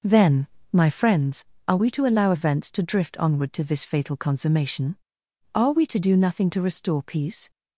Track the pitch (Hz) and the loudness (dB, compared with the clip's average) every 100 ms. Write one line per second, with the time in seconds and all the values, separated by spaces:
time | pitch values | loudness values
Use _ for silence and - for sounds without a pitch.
0 | 202 220 180 139 139 - - 180 160 - | 4 4 6 4 -2 -12 -2 2 2 2
1 | 233 175 139 135 - - - 185 233 - | 0 2 0 -4 -10 -10 -4 0 0 0
2 | 269 220 196 170 160 143 - - 175 202 | 0 2 2 0 0 -2 -4 -6 -2 -2
3 | 170 - 160 147 143 - 147 151 - 151 | -4 -2 0 0 -2 -4 -4 -4 -2 -4
4 | 139 143 147 139 156 156 139 - 135 - | -4 -4 -4 -2 0 0 0 -4 -6 -8
5 | _ _ _ _ _ 208 254 302 320 214 | _ _ _ _ _ -2 0 2 0 0
6 | 185 190 185 - 185 190 180 - - 151 | 2 2 2 0 -2 0 -4 -4 -4 -4
7 | - 156 143 - - _ _ | -4 -6 -4 -8 -14 _ _